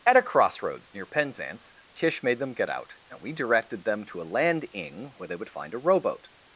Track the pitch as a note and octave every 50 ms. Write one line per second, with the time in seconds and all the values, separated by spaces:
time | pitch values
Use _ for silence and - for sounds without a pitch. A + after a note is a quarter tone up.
0 | _ A#3+ B3+ B3+ - - - C#3+ G#2+ F2+ - - G#2 E2+ C#2 B1 - - - G2+
1 | F#2 - - D3 D3 C#3 A#2+ - D2+ C2 F2 A#2 - - - - - _ - -
2 | E3 D#3+ - - - B2+ B2 A#2 C3+ C3 A#2+ - G2+ D#2 C2+ B1 A#1+ - - -
3 | - - - - - A#2+ D#3+ D#3+ C3+ A2+ A#2 A2+ A2+ - A#2+ G2 E2+ A2 G#2 G#2
4 | G#2 - - F2 E2 D#2+ F2+ B2 D#3 E3+ E3 D#3+ - - - G2 E2 C#2+ C#2 F#2
5 | B2+ C#3+ - - F#2 D#2 F2 F2 G#2+ - - D2+ C#2+ D#2 F#2+ A#2+ C#3 E3+ F#3+ F3+
6 | - G2+ - - - - - - - - -